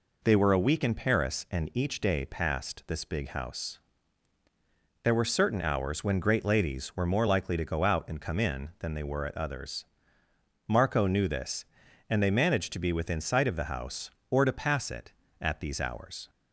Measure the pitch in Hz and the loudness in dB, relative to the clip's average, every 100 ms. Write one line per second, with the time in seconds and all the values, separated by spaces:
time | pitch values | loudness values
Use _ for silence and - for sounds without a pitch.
0 | _ _ 117 107 101 95 104 156 127 104 | _ _ 4 6 8 6 4 2 0 -2
1 | 131 110 67 - - 90 78 120 143 - | 0 2 0 -4 -4 -2 -2 -2 -4 -2
2 | 104 76 67 - 82 67 - - - 80 | 0 0 -2 -2 -2 -2 -6 -14 -8 -8
3 | - 80 71 - 62 - - - _ _ | -4 -6 -4 -6 -8 -8 -12 -12 _ _
4 | _ _ _ _ _ _ _ _ _ _ | _ _ _ _ _ _ _ _ _ _
5 | 120 117 117 - 202 101 80 69 69 78 | 2 2 2 2 0 2 0 0 -2 -2
6 | 101 95 98 110 101 107 85 65 - - | 0 2 2 2 2 2 2 -4 -8 -4
7 | 87 98 113 98 - 82 78 80 95 87 | 0 2 2 2 0 -4 -2 0 2 0
8 | - 80 - 82 110 67 71 - 82 78 | -2 -10 -4 -2 -2 -2 -10 -8 -6 -4
9 | 73 73 73 - 78 65 69 - - _ | -4 -4 -4 -4 -6 -6 -10 -12 -14 _
10 | _ _ _ _ _ _ - 113 127 123 | _ _ _ _ _ _ 2 4 4 4
11 | 98 98 92 71 62 - - _ - - | 4 2 2 -2 -4 -10 -12 _ -20 -20
12 | _ 107 101 104 170 123 - - 87 82 | _ 2 4 4 2 2 -2 -2 0 0
13 | 82 82 - 123 131 80 78 64 62 - | 0 -4 0 0 2 -2 -4 -6 -8 -10
14 | - _ _ 131 135 127 147 143 - - | -12 _ _ 2 2 0 -2 -2 -4 -10
15 | - _ _ _ 80 76 73 71 65 57 | -12 _ _ _ -4 -4 -6 -4 -4 -6
16 | - - - _ _ | -12 -14 -16 _ _